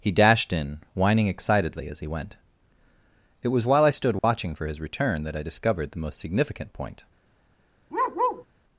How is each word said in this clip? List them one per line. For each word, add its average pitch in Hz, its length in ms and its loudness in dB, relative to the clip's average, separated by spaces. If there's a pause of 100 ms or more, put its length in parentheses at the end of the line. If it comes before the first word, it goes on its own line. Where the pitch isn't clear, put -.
He 107 100 0
dashed 107 400 6
in, 76 280 -4 (160)
whining 104 320 2
excitedly 87 600 0
as 76 120 -12
he 78 80 -10
went. 78 300 -8 (1040)
It 120 60 0
was 120 180 0
while 139 160 6
I 151 80 6
stood 127 260 0
watching 98 400 -2
for 78 140 -6
his 78 120 -6
return 80 440 -2
that 76 120 -6
I 76 80 -6
discovered 80 480 -4
the - 80 -10
most 76 200 -6
significant - 540 -4
point. - 320 -10 (1700)